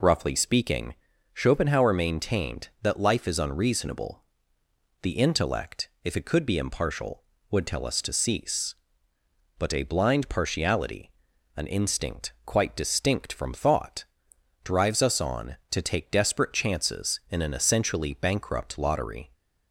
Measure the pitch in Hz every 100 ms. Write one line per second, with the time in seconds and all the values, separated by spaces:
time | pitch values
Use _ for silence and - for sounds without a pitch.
0 | 92 80 73 67 - 123 - 65 57 -
1 | _ _ _ - 123 139 147 143 123 90
2 | 85 82 - 110 69 - - _ 104 -
3 | 101 120 - 82 73 71 120 117 - -
4 | 52 - _ _ _ _ _ _ _ _
5 | 92 80 139 160 67 60 - - - _
6 | 87 85 - 165 143 85 67 - 82 -
7 | 50 - _ _ _ 101 87 73 62 -
8 | - - - 104 - - - - _ _
9 | _ _ _ _ _ - 80 71 67 82
10 | 107 143 131 - 80 - 82 107 58 50
11 | - _ _ _ _ - 76 98 101 -
12 | 67 50 - _ - 104 98 - - -
13 | 139 127 - - 65 - 143 151 - -
14 | - _ _ _ _ _ - 92 101 110
15 | 131 - 71 60 57 64 _ 95 - 85
16 | - 101 104 - - - 110 87 - 50
17 | - - _ 90 78 67 - 113 107 90
18 | 78 69 90 101 - 60 - - 73 73
19 | 55 55 - _ _ _ _